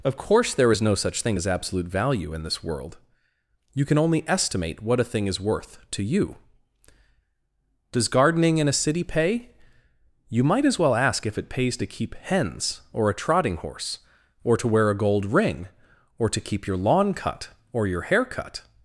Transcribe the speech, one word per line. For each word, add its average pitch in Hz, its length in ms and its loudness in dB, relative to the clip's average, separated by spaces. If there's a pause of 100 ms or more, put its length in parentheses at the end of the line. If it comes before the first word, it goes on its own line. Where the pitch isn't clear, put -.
Of 135 140 -2
course 233 360 2
there 123 180 4
is 107 120 4
no 107 140 4
such - 280 -4
thing 110 140 0
as 87 120 -2
absolute 90 400 -2
value 92 480 -2
in 80 80 -8
this 78 200 -8
world. 78 360 -8 (760)
You 139 120 0
can 151 120 4
only 160 300 2
estimate 98 540 -2
what 117 180 0
a 120 40 2
thing 104 220 -2
is 95 140 -2
worth 95 380 -4 (140)
to - 100 -4
you. 127 340 0 (1600)
Does 120 160 0
gardening 160 500 4
in 151 100 2
a 135 60 0
city 160 300 -2
pay? 190 460 -2 (800)
You 117 160 2
might 220 220 4
as 269 120 2
well 147 160 4
ask 120 320 0
if 104 120 -4
it 95 100 -8
pays 127 300 -2
to 104 80 -4
keep - 280 -8
hens, - 680 -4 (100)
or 107 180 2
a 101 40 -2
trotting 156 420 0
horse, - 440 -10 (440)
or 117 120 4
to 120 120 -2
wear 110 220 4
a 101 60 0
gold 101 280 2
ring, 98 440 0 (500)
or 113 100 0
to 101 120 -2
keep - 260 -6
your 98 100 -2
lawn 104 380 2
cut, - 360 -6 (220)
or 113 140 0
your 87 160 -2
hair 226 220 0
cut. - 420 -10 (180)